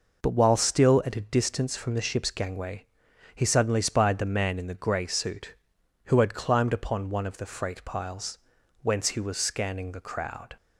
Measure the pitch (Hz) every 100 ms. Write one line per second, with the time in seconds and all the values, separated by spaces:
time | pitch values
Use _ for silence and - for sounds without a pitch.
0 | _ _ 131 120 113 113 - - 131 131
1 | - 110 104 123 - - 131 - - 117
2 | - 120 - - 95 92 92 92 _ _
3 | _ _ - - 123 131 113 113 107 -
4 | 107 98 98 101 95 92 90 90 113 95
5 | 90 - - 101 - - _ _ _ _
6 | - 123 110 - - 120 120 113 - 104
7 | 98 101 98 - 101 - 95 90 - 98
8 | 92 92 - - _ _ _ _ 120 104
9 | - - 101 92 - - 98 95 92 90
10 | - - 78 - - - _